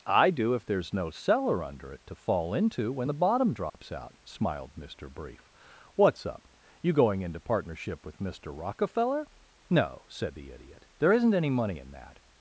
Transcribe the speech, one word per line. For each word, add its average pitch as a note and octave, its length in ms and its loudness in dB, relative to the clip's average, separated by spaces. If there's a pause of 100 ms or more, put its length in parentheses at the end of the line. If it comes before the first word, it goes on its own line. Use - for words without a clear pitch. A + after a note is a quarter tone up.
"I A#2 260 6
do B2 240 2
if A#2 100 -4
there's F#2+ 300 -2
no F2 160 0
cellar G3+ 520 0
under C2+ 300 -10
it - 140 -16
to F2 80 -10
fall F2+ 400 0
into C3 360 0
when C3+ 180 -2
the D3 120 -4
bottom G#3+ 340 2
drops - 380 -6
out," B1+ 320 -12
smiled D2 540 -4
Mister C#2+ 320 -14
Brief. C2+ 420 -14 (460)
"What's G3 280 4
up? - 220 -10 (340)
You F3 120 2
going A2 280 4
into E2+ 200 -6
partnership E2 640 -4
with - 160 -14
Mister F2 320 -8
Rockefeller?" A#3 760 -2 (420)
"No," F#2 380 0
said D2+ 300 -8
the C#2 160 -16
Idiot. - 360 -20 (120)
"There F3 140 4
isn't A#3 200 4
any E3 160 2
money A2+ 300 0
in C2 140 -16
that." B1+ 260 -20 (220)